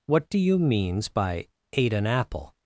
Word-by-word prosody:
"What 155 +1 +2
do 205 - 0
you 190 -1 +4
means 105 - +1
by 90 -6 -2 0.3
'ate 125 -4 +2
an 105 0 0
apple'?" 125 0 -2
115 Hz, 180 wpm, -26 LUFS, 105-155 Hz, 0.3 s, you